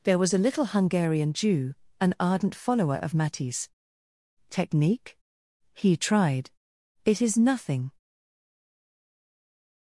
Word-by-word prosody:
There 190 -2 +4
was 185 0 +2
a 195 - +4
little 270 +8 +1
Hungarian 175 -7 +1
Jew, 150 -7 0 0.2
an 185 -1 +2
ardent 190 +2 0
follower 205 - 0
of 160 +2 -5
Matisse. 150 -5 -2 0.8
"Technique?" 180 - -1 0.6
he 185 -6 +2
tried. 150 -10 +1 0.5
"It 215 +1 +2
is 230 -3 +2
nothing! 220 - +1
180 Hz, 105 wpm, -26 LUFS, 150-210 Hz, 0.8 s, There